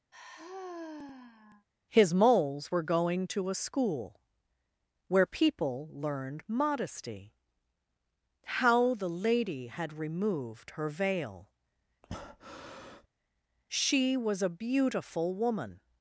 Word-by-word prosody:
His 210 -7 +6
moles 180 - +4
were 175 -1 0
going 175 +2 0
to 190 -1 -3
a 190 - -2
school 185 - -3 0.9
where 185 0 +5
people 155 - -1
learned 145 0 -7
modesty! 220 - -3 1.1
How 245 +1 +4
the 195 -6 -5
lady 180 - -1
had 155 +2 -8
removed 155 - -4
her 155 0 -5
veil. 150 - -3 2.2
She 265 -2 +3
was 210 -5 -2
a 190 - +2
beautiful 200 - -2
woman! 210 - -3
180 Hz, 85 wpm, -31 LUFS, 150-225 Hz, 2.2 s, His